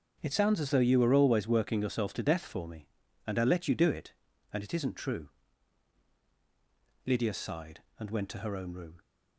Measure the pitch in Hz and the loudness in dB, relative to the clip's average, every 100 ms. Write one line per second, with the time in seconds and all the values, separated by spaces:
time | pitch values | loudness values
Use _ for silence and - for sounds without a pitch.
0 | _ _ 139 - 208 196 143 139 123 127 | _ _ -4 0 2 2 2 4 6 6
1 | 120 139 139 113 104 117 107 107 104 - | 6 6 6 4 4 0 2 -2 -2 -2
2 | 101 - 113 175 - 98 82 80 - _ | -4 -2 0 0 -2 -8 -8 -12 -16 _
3 | _ _ - 107 117 175 - 117 170 78 | _ _ -4 0 2 0 0 2 2 0
4 | - _ _ _ _ 107 104 170 139 95 | -10 _ _ _ _ -8 -6 -4 -4 -6
5 | - 104 76 _ _ _ _ _ _ _ | -6 -6 -8 _ _ _ _ _ _ _
6 | _ _ _ _ _ _ _ _ _ _ | _ _ _ _ _ _ _ _ _ _
7 | - 127 117 98 - 82 80 78 _ _ | -2 0 0 -4 -8 -10 -10 -18 _ _
8 | 107 107 98 95 107 95 90 90 82 85 | -6 -4 -4 -6 -6 -4 -6 -8 -12 -14
9 | _ _ _ | _ _ _